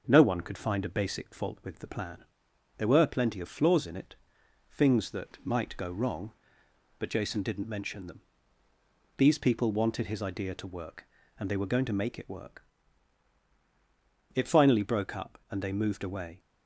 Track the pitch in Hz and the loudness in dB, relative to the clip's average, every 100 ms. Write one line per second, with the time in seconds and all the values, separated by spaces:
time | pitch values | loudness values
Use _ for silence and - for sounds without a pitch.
0 | - 135 120 90 - 98 110 101 92 104 | 8 8 8 4 -4 -6 -2 -2 -2 -2
1 | 101 - - - 101 - 98 - - - | -2 -4 -10 -8 -8 -6 -14 -12 -10 -8
2 | 87 - - _ _ _ _ - 110 143 | -8 -12 -20 _ _ _ _ -4 2 4
3 | 143 - 120 95 87 - 160 175 92 90 | 4 0 -2 -2 -10 0 2 2 0 -12
4 | - - _ _ _ _ _ - 143 120 | -12 -20 _ _ _ _ _ 2 4 4
5 | - 101 - - - 120 - - 90 90 | 0 -8 -10 -12 -4 -2 -2 -6 -8 -2
6 | 123 80 107 _ _ _ _ _ _ _ | -4 -4 -10 _ _ _ _ _ _ _
7 | 107 113 101 107 98 95 107 104 101 104 | -4 -2 -2 -4 -4 -6 -6 -6 -8 -10
8 | 92 - _ _ _ _ _ _ _ _ | -12 -14 _ _ _ _ _ _ _ _
9 | _ - 139 143 131 113 117 104 113 110 | _ 4 4 6 0 2 0 2 0 0
10 | 101 104 98 92 95 90 95 87 80 - | -6 -4 -6 -4 -6 -6 -10 -10 -10 -14
11 | _ _ _ - 101 101 95 123 131 101 | _ _ _ -8 -2 -2 0 0 0 0
12 | 113 - - 92 - - _ _ _ _ | -2 -4 -12 -12 -12 -20 _ _ _ _
13 | _ _ _ _ _ _ _ _ _ _ | _ _ _ _ _ _ _ _ _ _
14 | _ _ _ - 127 160 139 113 101 110 | _ _ _ -4 2 6 6 6 2 -2
15 | 98 98 - - _ 98 98 98 107 98 | -2 -8 -10 -14 _ -6 -4 -2 -2 -4
16 | 95 98 85 85 _ _ | -6 -6 -8 -14 _ _